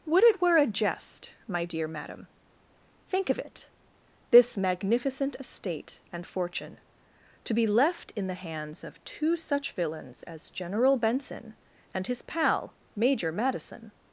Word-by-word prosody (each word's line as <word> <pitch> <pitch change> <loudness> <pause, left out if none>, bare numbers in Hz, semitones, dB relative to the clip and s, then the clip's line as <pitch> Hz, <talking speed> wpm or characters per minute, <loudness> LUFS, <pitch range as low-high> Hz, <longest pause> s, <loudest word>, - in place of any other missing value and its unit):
"Would 335 +6 +4
it 440 -6 +7
were 350 -2 +6
a 295 - +7
jest, 215 -2 -2
my 175 -6 -2
dear 160 -2 -2
madam. 155 -2 -9 0.8
Think 380 0 -1
of - - +2
it! - - -8 0.6
This 245 -1 +9
magnificent 235 +9 0
estate 180 - -5
and 170 0 -7
fortune 180 -2 -5 0.6
to - - -1
be 225 0 +3
left 270 +12 +2
in 195 -4 -4
the 185 0 -5
hands 155 -3 -5
of - - -13
two 320 +2 0
such 285 -4 -1
villains 155 -7 -4
as 165 -2 -8
General 220 +10 +2
Benson 230 -1 -2 0.4
and 185 0 -3
his 250 -1 -1
pal, 325 0 0 0.2
Major 220 -8 +2
Madison. 230 0 -3
220 Hz, 145 wpm, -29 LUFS, 175-275 Hz, 0.8 s, This